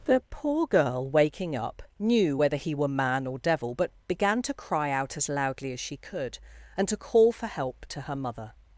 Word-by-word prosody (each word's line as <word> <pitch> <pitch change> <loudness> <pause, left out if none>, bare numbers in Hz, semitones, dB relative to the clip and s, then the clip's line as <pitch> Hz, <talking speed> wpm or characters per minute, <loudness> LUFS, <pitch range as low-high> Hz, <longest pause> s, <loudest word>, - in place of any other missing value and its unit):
The 260 -2 +5
poor 295 +2 0
girl, 125 - +3
waking 150 +3 +2
up, - - -6 0.2
knew 205 - +3
whether 145 +1 +3
he 155 +3 -4
were 145 -1 0
man 135 -1 0
or 130 +1 -6
devil, 150 -8 0
but 180 - 0 0.2
began 205 +6 +2
to 280 - -1
cry 155 - -2
out 135 +3 -2
as 150 - +1
loudly 135 -2 -2
as 125 - -7
she 145 - -6
could, - - -7 0.4
and 195 +1 +2
to 215 - +1
call 230 +2 +6
for 230 - -7
help 135 - -6
to 145 - -8
her 140 - -6
mother. 115 -5 -7
145 Hz, 205 wpm, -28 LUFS, 135-200 Hz, 0.4 s, call